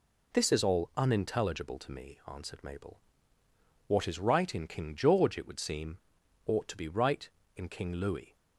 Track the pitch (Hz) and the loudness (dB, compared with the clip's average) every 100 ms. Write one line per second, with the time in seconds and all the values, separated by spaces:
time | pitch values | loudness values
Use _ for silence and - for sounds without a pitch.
0 | _ _ _ - 233 120 101 87 85 - | _ _ _ 2 4 4 4 2 2 0
1 | 131 107 92 - 101 80 - 65 - 65 | 4 4 2 0 0 -2 -8 -10 -10 -12
2 | 67 69 - 71 73 - 69 71 - - | -12 -16 -14 -12 -12 -12 -12 -12 -14 -20
3 | _ _ _ _ _ _ _ _ _ 101 | _ _ _ _ _ _ _ _ _ 2
4 | 92 82 101 156 180 90 78 - 78 78 | 2 -2 2 2 2 -4 -6 -8 -8 2
5 | 135 190 160 - - 69 - 76 80 87 | 4 6 4 0 -10 -10 -6 -6 -6 -10
6 | _ _ _ _ - 110 - - 80 92 | _ _ _ _ -2 -2 -2 -8 -6 0
7 | 127 147 - _ _ - 90 - 90 87 | 0 0 -8 _ _ -10 -10 -6 -4 -2
8 | 98 76 62 _ _ | -2 -2 -8 _ _